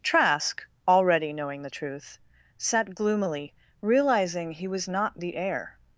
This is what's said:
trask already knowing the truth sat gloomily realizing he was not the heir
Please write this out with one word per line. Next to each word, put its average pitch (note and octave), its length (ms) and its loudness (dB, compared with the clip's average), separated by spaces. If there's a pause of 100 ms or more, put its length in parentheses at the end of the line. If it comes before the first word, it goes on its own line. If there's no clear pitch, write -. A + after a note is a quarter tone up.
trask F#3 600 2 (220)
already F3+ 440 4
knowing C#3+ 300 -6
the C#3+ 80 -10
truth - 480 -10 (400)
sat A3 380 -2
gloomily G3 580 -2 (280)
realizing G3+ 680 2
he E3 160 -8
was F#3 200 -4
not F#3+ 340 -2
the F3 160 -6
heir D#3+ 420 -6 (200)